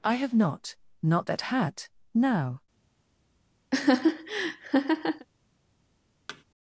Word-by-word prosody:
I 220 +2 +3
have 265 0 -3
not 220 -2 +1 0.3
not 165 +2 +2
that - - -3
hat 260 - -1 0.2
now. 180 - +1
225 Hz, 65 wpm, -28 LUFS, 165-255 Hz, 0.3 s, I